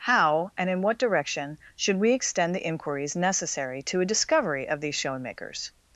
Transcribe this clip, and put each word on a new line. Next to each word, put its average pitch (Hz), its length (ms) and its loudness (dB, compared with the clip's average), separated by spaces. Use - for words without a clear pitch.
How, 175 520 4
and 185 100 0
in 185 140 0
what 214 160 2
direction 151 640 0
should 196 240 0
we 220 140 6
extend 180 420 0
the - 100 -4
inquiries 147 500 -4
necessary 151 680 -2
to 185 180 0
a 185 40 4
discovery 190 640 2
of 147 140 -2
these 147 140 -4
Schoenmakers? - 760 -6